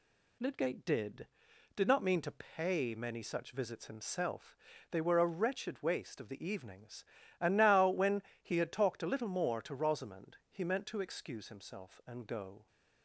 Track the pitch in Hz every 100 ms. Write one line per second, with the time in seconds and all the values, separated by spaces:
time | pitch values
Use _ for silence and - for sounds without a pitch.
0 | _ _ _ _ 254 - 262 226 - 135
1 | 104 113 - _ _ - _ - 196 269
2 | 190 180 151 - - - 170 180 123 110
3 | 120 113 107 - - 131 113 117 - 110
4 | - - 175 107 - _ - - - 170
5 | 165 170 170 165 226 262 - 139 151 160
6 | 95 - 107 131 180 208 117 95 107 -
7 | - - - _ 175 202 214 196 190 185
8 | 196 202 - _ - 170 165 - 196 -
9 | 170 254 226 185 151 113 - 131 156 151
10 | 117 95 - - _ - 175 190 208 220
11 | 190 - - 117 - 104 - 107 92 -
12 | - 120 110 113 95 101 _ _ _ _